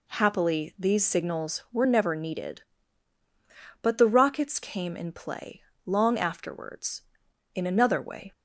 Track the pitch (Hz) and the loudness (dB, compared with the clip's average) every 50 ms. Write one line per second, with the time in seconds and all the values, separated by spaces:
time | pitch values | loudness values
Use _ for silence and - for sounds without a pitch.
0 | _ _ - - 220 202 202 190 170 170 160 156 151 160 _ - 180 190 202 214 | _ _ -2 2 2 2 2 2 0 2 0 0 -4 -6 _ -2 0 2 2 2
1 | 202 - - 175 160 175 170 160 160 156 - - - _ - 233 254 262 240 226 | 0 2 0 0 0 0 -4 -4 -4 -6 -8 -10 -12 _ -2 0 2 4 4 4
2 | 208 180 160 156 160 165 156 - 73 73 - - _ _ _ _ _ _ _ _ | 2 2 -2 -2 -4 -6 -6 -6 -8 -8 -10 -12 _ _ _ _ _ _ _ _
3 | _ _ _ _ _ _ _ _ _ _ - - - - - _ - 226 226 - | _ _ _ _ _ _ _ _ _ _ -20 -20 -20 -20 -20 _ -2 -2 4 6
4 | 240 220 214 247 269 277 277 - 294 277 - - - - - 190 180 175 175 - | 4 6 8 6 6 4 2 -2 -4 -4 -4 -10 -10 -8 -6 -6 -4 -4 -6 -6
5 | 175 170 165 - - - - - - - - - _ _ _ _ _ - 190 202 | -8 -8 -10 -10 -10 -10 -10 -8 -10 -14 -16 -18 _ _ _ _ _ -2 0 2
6 | 220 233 240 185 180 170 165 - - - - - - - - _ - - - - | 4 2 2 2 0 -2 -4 -6 -12 -12 -12 -12 -14 -14 -14 _ -10 -10 -10 -10
7 | _ _ _ _ _ _ _ _ _ _ _ 190 180 180 185 208 240 240 175 139 | _ _ _ _ _ _ _ _ _ _ _ -4 -2 2 4 4 4 4 4 0
8 | 107 - - - - 190 _ _ | -2 -6 -12 -12 -14 -18 _ _